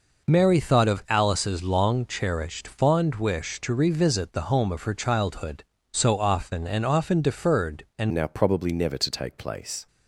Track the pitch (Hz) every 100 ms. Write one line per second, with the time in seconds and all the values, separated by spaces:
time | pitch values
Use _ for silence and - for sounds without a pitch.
0 | _ _ - 170 185 180 - 127 110 98
1 | - 110 104 98 104 87 92 92 104 123
2 | 120 - 101 85 80 - - - 135 165
3 | 170 110 107 82 - - - 120 165 156
4 | 170 107 85 98 85 131 104 82 - 101
5 | - 113 98 - 80 73 - _ _ -
6 | 123 101 104 92 - 90 82 107 117 156
7 | 156 175 143 - 170 139 82 76 - -
8 | 110 82 78 - 98 95 87 85 85 67
9 | - - 64 - 62 50 - - - _